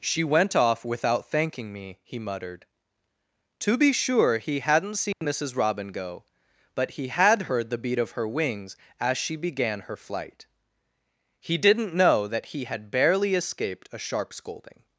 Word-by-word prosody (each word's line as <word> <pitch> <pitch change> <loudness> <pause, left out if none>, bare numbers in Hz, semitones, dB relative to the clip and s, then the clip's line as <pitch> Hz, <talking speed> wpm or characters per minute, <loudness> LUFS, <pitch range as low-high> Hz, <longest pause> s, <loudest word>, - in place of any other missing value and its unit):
"She 165 0 +1
went 160 +6 +3
off 115 -1 +3
without 120 0 -1
thanking 150 -8 -2
me," 95 -2 -13
he 120 - -9
muttered. 95 -4 -8 0.9
To 215 +4 +2
be 290 0 +6
sure, 245 - +3
he 140 +5 -4
hadn't 160 +9 +2
seen 200 -5 -2
Missus 145 -3 -3
Robin 105 -5 -1
go, 90 -2 -9 0.5
but 130 0 -1
he 135 -3 -7
had 195 - +5
heard 120 -6 -2
the 120 - -2
beat 125 +1 -3
of 120 - 0
her 115 -2 -4
wings 110 -7 -3 0.2
as 130 +1 0
she 160 - -2
began 130 - -2
her - - -9
flight. - - -10 0.9
He 170 - -1
didn't 205 -1 +4
know 175 - +5
that 115 +2 -4
he 140 -4 -7
had 105 -3 -8
barely 190 +9 +3
escaped 165 - -3
a - - -10
sharp - - -4
scolding. - - -13
130 Hz, 170 wpm, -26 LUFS, 110-175 Hz, 0.9 s, be